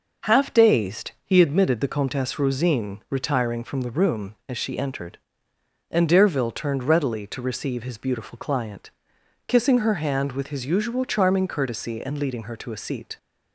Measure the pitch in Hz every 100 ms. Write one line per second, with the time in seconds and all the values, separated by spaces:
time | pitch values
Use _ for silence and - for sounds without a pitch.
0 | _ _ - 240 269 - 226 127 98 107
1 | - _ _ 180 160 156 135 113 131 147
2 | 135 143 127 - 139 135 175 135 104 95
3 | _ 135 - 139 120 120 113 139 123 120
4 | 190 110 101 - - 123 - 110 139 131
5 | 87 - _ _ _ _ _ _ _ 170
6 | 165 175 202 143 117 - 147 139 127 160
7 | 143 110 101 - 123 - 139 123 117 113
8 | 131 117 - 127 - 135 110 101 - _
9 | _ _ _ _ - 247 262 247 214 180
10 | 151 135 139 127 135 139 123 185 220 247
11 | 254 - 185 190 185 - 135 117 - 113
12 | - 143 143 120 104 113 - 110 - 127
13 | - - _ _ _